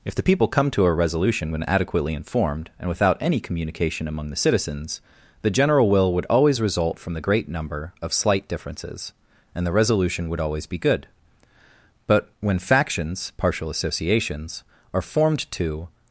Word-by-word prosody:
If - - -7
the - - -1
people 190 0 +4
come 140 -1 +2
to 100 -6 +3
a 90 - +4
resolution 85 +1 0
when 80 0 -4
adequately 90 -5 0
informed 75 +1 -2
and 90 - -6
without 85 0 +3
any - - +1
communication 80 -1 -4
among 75 -1 -6
the 70 - -10
citizens, 75 +2 0 0.4
the 110 - +2
general 140 0 +5
will 95 -2 +4
would 90 - -1
always 130 +1 +4
result 85 -6 0
from 85 - -8
the 80 - -6
great 100 +2 0
number 80 +1 -7
of - - -6
slight 100 -2 +2
differences, - - -9 0.4
and 90 - -3
the 85 - -1
resolution 100 -6 +2
would 85 +1 -4
always 75 -1 -3
be - - -6
good. - - +1 1.0
But - - +3
when 100 -3 +1
factions, 90 - +1
partial - - -1
associations, 85 -8 -2 0.3
are - - +1
formed 155 -2 +1
to 80 0 -4
90 Hz, 170 wpm, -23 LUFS, 80-105 Hz, 1.0 s, general